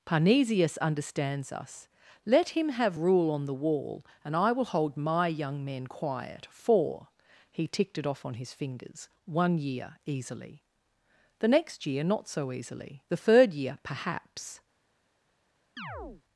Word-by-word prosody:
Parnesius 185 Hz, -, +4 dB
understands 145 Hz, -3 st, -3 dB
us. -, -, -12 dB, 0.4 s
Let 300 Hz, +10 st, +5 dB
him 320 Hz, -1 st, 0 dB
have 230 Hz, -, 0 dB
rule 175 Hz, -1 st, +4 dB
on 145 Hz, -1 st, -3 dB
the 140 Hz, -, -5 dB
Wall, 150 Hz, +1 st, -3 dB, 0.2 s
and 150 Hz, +2 st, -5 dB
I 205 Hz, +7 st, +4 dB
will 255 Hz, +1 st, +1 dB
hold 155 Hz, -, -1 dB
my 160 Hz, +4 st, +1 dB
young 145 Hz, -3 st, -4 dB
men 135 Hz, -2 st, -8 dB
quiet -, -, -7 dB
for" -, -, +1 dB, 0.4 s
he 160 Hz, -, -4 dB
ticked 195 Hz, +3 st, -2 dB
it 150 Hz, -, -4 dB
off 140 Hz, -1 st, -5 dB
on 125 Hz, -, -7 dB
his 125 Hz, 0 st, -10 dB
fingers 140 Hz, +3 st, -10 dB, 0.2 s
"one 175 Hz, +1 st, +2 dB
year 140 Hz, +1 st, -6 dB
easily: 135 Hz, +1 st, -9 dB, 0.8 s
the 220 Hz, -, +2 dB
next 300 Hz, -, +3 dB
year 140 Hz, 0 st, -2 dB
not 210 Hz, +5 st, 0 dB
so 140 Hz, -5 st, -5 dB
easily: 135 Hz, +2 st, -12 dB
the 175 Hz, -, -1 dB
third 225 Hz, +3 st, +8 dB
year, 135 Hz, -1 st, -5 dB
perhaps! -, -, -7 dB
155 Hz, 145 wpm, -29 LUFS, 140-190 Hz, 0.8 s, third